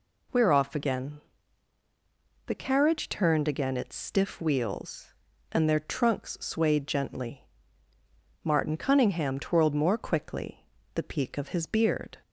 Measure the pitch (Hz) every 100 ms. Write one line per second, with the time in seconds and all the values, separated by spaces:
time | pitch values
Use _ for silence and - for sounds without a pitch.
0 | _ _ _ 247 214 143 139 151 143 131
1 | 135 147 _ _ _ _ _ _ _ _
2 | _ _ _ _ - 214 - 269 302 330
3 | - - 170 156 151 143 135 131 - -
4 | - 196 196 - 160 139 113 - - -
5 | - _ _ _ _ 160 156 151 - -
6 | 233 202 - - - - 156 151 139 143
7 | 143 143 120 135 _ _ _ _ _ _
8 | _ _ _ _ 165 151 - 156 - 285
9 | 220 170 143 135 - 170 156 147 156 220
10 | - 160 - - 50 - _ _ _ -
11 | - - 135 - 139 175 165 220 220 -
12 | - - _